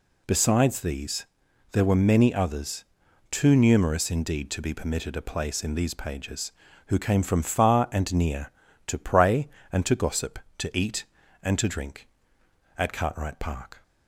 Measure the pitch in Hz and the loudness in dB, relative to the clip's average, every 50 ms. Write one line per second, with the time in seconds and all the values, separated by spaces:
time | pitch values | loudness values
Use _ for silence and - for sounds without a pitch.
0 | _ _ _ _ _ - 98 - - 123 107 117 135 131 - - - 90 71 67 | _ _ _ _ _ -2 0 2 2 2 4 4 4 2 2 -2 -6 -4 -4 -4
1 | 73 76 - - - _ _ _ _ _ _ _ _ _ - 104 98 95 95 92 | -6 -8 -8 -10 -10 _ _ _ _ _ _ _ _ _ 0 2 4 4 4 4
2 | 98 104 107 110 120 123 - 98 92 80 73 73 73 - - - _ _ _ _ | 6 6 6 6 6 4 4 0 -2 -2 -2 -8 -8 -10 -12 -12 _ _ _ _
3 | _ _ _ _ _ _ - - - 143 143 135 117 117 117 107 92 80 78 80 | _ _ _ _ _ _ -6 2 4 6 6 6 6 6 6 6 4 2 0 -2
4 | - - 90 82 80 - 80 73 71 - - - 80 82 76 - - 80 80 80 | -2 -2 -2 -4 -2 -2 -4 -6 -6 -8 -10 -8 -6 -6 -8 -6 -6 -4 -4 -4
5 | - 76 73 - - - - 82 76 76 - - - 80 76 85 87 80 - - | -6 -6 -10 -8 -10 -8 -6 -6 -6 -6 -6 -6 -6 -4 -4 -2 -4 -4 -6 -8
6 | - 76 69 67 - - - - - - _ _ _ _ _ _ _ - 101 90 | -10 -10 -10 -10 -12 -12 -12 -12 -12 -12 _ _ _ _ _ _ _ -2 -2 -2
7 | - - 101 98 95 - 92 85 82 - - - 113 110 117 120 120 - - 95 | 0 0 0 0 2 0 0 -2 0 -2 0 2 4 4 4 2 0 0 -2 -2
8 | 95 - 95 87 85 80 71 69 73 - _ _ _ _ _ _ _ - - 80 | -2 0 0 0 0 0 -2 -6 -10 -12 _ _ _ _ _ _ _ -8 -8 -8
9 | _ - - 92 90 95 110 143 147 - - - - _ - 95 92 - 123 - | _ 2 4 6 6 6 4 0 -2 -6 -14 -20 -14 _ -2 -2 2 0 0 0
10 | 87 76 - - - - _ - - - _ - - 85 - - 98 107 - - | 0 -4 -2 -6 -8 -8 _ -16 -20 -18 _ -10 -10 -4 -2 -2 -2 -2 -4 -10
11 | - _ _ _ _ _ _ _ - 95 98 - - 101 - - 69 69 - - | -12 _ _ _ _ _ _ _ -2 -2 0 0 0 -2 -2 -4 -8 -10 -12 -18
12 | - _ _ _ _ _ _ _ _ _ _ _ _ _ _ - 87 78 - - | -20 _ _ _ _ _ _ _ _ _ _ _ _ _ _ -4 -4 -4 -4 -4
13 | 87 76 - - 73 76 67 _ - 82 71 64 - - - - _ _ _ _ | -4 -4 -4 -6 -10 -10 -8 _ -8 -8 -8 -10 -12 -16 -20 -20 _ _ _ _
14 | _ | _